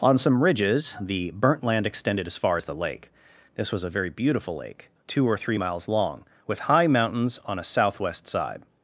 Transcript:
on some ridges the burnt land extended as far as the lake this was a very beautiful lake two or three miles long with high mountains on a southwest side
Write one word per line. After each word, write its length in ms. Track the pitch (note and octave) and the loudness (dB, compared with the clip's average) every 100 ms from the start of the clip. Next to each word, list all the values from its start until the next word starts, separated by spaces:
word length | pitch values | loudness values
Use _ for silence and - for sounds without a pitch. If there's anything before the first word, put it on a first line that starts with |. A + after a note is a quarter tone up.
on 160 | B2+ C3 | 6 4
some 240 | D3+ B2+ | 4 4
ridges 540 | E3+ C#3+ G2+ B2+ D#3 - | 4 4 2 2 -2 -8
the 300 | F#2+ F#2+ F2 | -4 -2 -4
burnt 340 | F2 B2+ D3 | 2 2 2
land 220 | A#2+ A2 | 0 0
extended 400 | G#2 - - G2+ | 0 -2 -2 -2
as 100 | E2 | -4
far 220 | - G2+ E2+ | -2 0 0
as 80 | |
the 100 | D#2 | -4
lake 380 | D2 E2+ A1+ - _ - - _ - | -6 -6 -6 -16 _ -20 -20 _ -8
this 140 | A2 | -4
was 140 | G2+ | -4
a 60 | - | -2
very 200 | G2 F#2 | -2 -4
beautiful 460 | D#2+ C3 B2+ - D#2 | -2 0 0 -4 -8
lake 340 | A1+ - - _ - | -10 -16 -20 _ -4
two 200 | D3 B2+ | 0 2
or 80 | G#2 | 0
three 220 | - | 0
miles 320 | G#2+ F2+ F2 F#2+ | -2 -2 -4 -2
long 360 | G#2+ F#2 C#2 - _ - | 0 0 -4 -18 _ -8
with 120 | G2+ | -6
high 280 | - D#3 E3+ | 2 4 6
mountains 500 | B2+ A2+ A#2 A#2+ - | 4 2 0 -2 -2
on 160 | - F#2+ | -6 -4
a 20 | |
southwest 640 | F2 - G#2 - F#2+ - - | -2 2 2 2 -4 -4 -6
side 360 | F#2+ C2+ - - _ | -4 -4 -8 -18 _